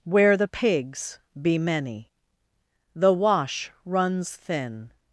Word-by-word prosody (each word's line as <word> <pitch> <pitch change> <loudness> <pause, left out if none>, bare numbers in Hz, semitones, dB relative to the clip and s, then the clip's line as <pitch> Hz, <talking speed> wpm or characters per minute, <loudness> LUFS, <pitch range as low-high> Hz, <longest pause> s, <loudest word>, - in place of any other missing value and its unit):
Where 205 +3 +6
the 205 +1 +1
pigs 160 - -2 0.2
be 165 +1 +2
many 135 -10 -4 0.8
the 190 +3 +5
wash 185 -7 0
runs 185 -1 -2
thin." 120 -9 -8
170 Hz, 105 wpm, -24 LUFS, 135-190 Hz, 0.8 s, Where